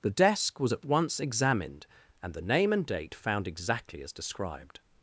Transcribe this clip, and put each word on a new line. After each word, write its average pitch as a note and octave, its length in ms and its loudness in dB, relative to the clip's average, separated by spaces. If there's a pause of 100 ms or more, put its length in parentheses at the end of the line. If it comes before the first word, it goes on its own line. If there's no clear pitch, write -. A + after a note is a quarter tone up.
The A2 80 0
desk F#3+ 500 4
was B2 140 2
at - 140 -4
once D3+ 340 2
examined, A2+ 640 0 (380)
and F2+ 100 -6
the D#2+ 100 -8
name E3+ 300 4
and F#3+ 140 0
date D#2+ 280 -4
found G2+ 340 0
exactly E2+ 520 -4
as C#2 120 -12
described. C#2+ 680 -8 (240)